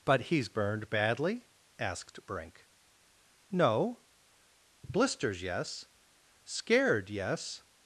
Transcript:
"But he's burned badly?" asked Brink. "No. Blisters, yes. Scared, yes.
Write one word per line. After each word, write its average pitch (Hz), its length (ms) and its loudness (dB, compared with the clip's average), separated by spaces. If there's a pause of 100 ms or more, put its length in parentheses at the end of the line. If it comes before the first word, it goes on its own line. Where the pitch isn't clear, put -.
"But 135 160 4
he's 139 280 0
burned 107 400 -4
badly?" 120 580 0 (300)
asked - 480 -8
Brink. 82 420 -12 (840)
"No. 175 520 4 (880)
Blisters, 143 560 0
yes. 92 420 -6 (580)
Scared, 208 680 0
yes. 104 540 -6 (220)